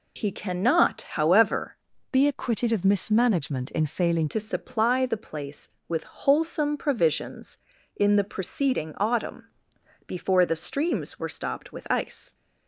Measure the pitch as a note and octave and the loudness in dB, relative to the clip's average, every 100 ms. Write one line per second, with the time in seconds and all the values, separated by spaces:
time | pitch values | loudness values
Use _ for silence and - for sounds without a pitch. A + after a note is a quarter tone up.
0 | _ - G#3 G#3 G3+ F3+ G#3 E4+ - - | _ -4 -4 -4 -6 -2 0 2 0 -2
1 | - - D#3 G3 A3 A2+ D2 - _ - | -8 -2 4 4 4 0 -4 -14 _ -20
2 | _ C4 C#4+ - - A3+ A#3 G#3+ F#3+ G3+ | _ 0 0 0 -4 -2 0 2 2 2
3 | - G#3+ B3 F#3 - C3 B2 - D#3 - | 2 2 4 2 0 -4 0 0 0 2
4 | F3 E3 D#3 A3 - F#3 - - A#3 B3+ | 2 2 0 -2 -2 -6 -4 0 0 2
5 | C4 G#3+ - D3+ C#3+ - - _ _ E3 | 0 -2 -6 -8 -6 -8 -10 _ _ -4
6 | - - - D4 D#4+ - D4 D4 - A#3+ | -4 -2 4 4 2 -2 -2 0 -2 2
7 | E3 - A#2+ C3+ - - _ _ _ - | 2 2 -6 -10 -12 -14 _ _ _ 0
8 | G3+ G#3 G3+ - F3 - C#4 G#3+ D#3 - | 2 4 2 -4 -6 0 0 0 -4 -4
9 | A3 A#3 - - - _ _ _ _ _ | -2 -2 -4 -10 -20 _ _ _ _ _
10 | - F#3 - F#3 F3 E3 - C#4 E4 G#3+ | -8 -6 2 4 4 2 -2 -2 0 -2
11 | C#3+ - D#3+ - C3 B2+ - C#3 - A#3+ | -4 -8 -8 -6 -6 -6 -8 -12 -2 -2
12 | - - - _ _ _ | -2 -10 -14 _ _ _